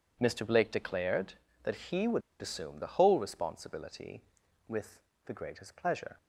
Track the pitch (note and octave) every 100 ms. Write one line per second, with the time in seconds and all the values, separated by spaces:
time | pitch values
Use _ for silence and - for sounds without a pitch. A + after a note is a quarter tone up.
0 | _ _ A#2+ - A2 A2+ G#2+ G#2+ - F#2
1 | F2+ C3+ G3 - _ _ - - - F3+
2 | A3+ G#3 - _ - - D#2 D2 - -
3 | F#3+ F3 G2 - E2 - - D#2 D2 -
4 | - G2 _ _ _ _ - A2 - -
5 | _ _ - G#2 D2+ D#2 F#2+ - F3+ D3+
6 | - -